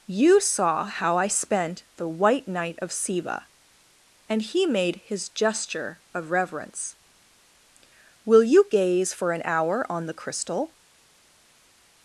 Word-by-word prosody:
"You 290 - +6
saw 195 - +1
how 170 +2 0
I 190 - +2
spent 185 -4 -1
the 170 - -6
White 210 +11 +2
Night 170 -3 -5
of 185 -2 -7
Siva," 175 -4 -4 0.8
and 220 0 0
he 355 +13 0
made 190 - 0
his 200 -3 -6
gesture 215 -7 -3
of 175 -3 -7
reverence. 180 0 -4 1.3
"Will 225 0 +8
you 365 - +7
gaze 185 - +2
for 180 -2 -2
an 170 -1 -3
hour 165 +10 0
on 170 -1 -5
the 160 - -7
crystal?" 275 - -5
185 Hz, 130 wpm, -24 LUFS, 170-220 Hz, 1.3 s, Will